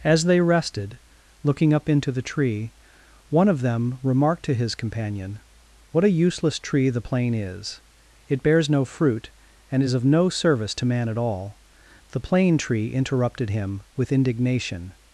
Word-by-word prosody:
As 160 +1 +5
they 175 0 +5
rested, 155 -11 0 0.5
looking 150 +1 +3
up 150 - -2
into 145 -2 +2
the 130 -1 -4
tree, 115 -4 -3 0.6
one 170 +6 +5
of 180 -10 +2
them 120 +1 -2
remarked 140 +5 +2
to 145 - 0
his 115 -3 -2
companion, 105 -3 -7 0.5
"What 165 +2 +2
a 205 - +7
useless 170 -3 +1
tree 135 -3 0
the 120 -3 -3
Plane 120 0 -2
is! 100 - -8 0.5
It 140 -2 -2
bears 155 0 +4
no 140 -3 +3
fruit 125 -4 -1 0.4
and 130 0 +2
is 130 -1 +1
of 130 0 -1
no 165 +6 +5
service 140 - +1
to - - -4
man 120 -1 0
at 110 - -5
all." 105 -4 -4 0.5
The 130 - -5
Plane 185 +4 +3
tree 115 -5 -2
interrupted 125 -2 -2
him 100 -2 -5
with 130 -2 -3
indignation. 125 -8 -1
130 Hz, 165 wpm, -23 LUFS, 115-150 Hz, 0.6 s, a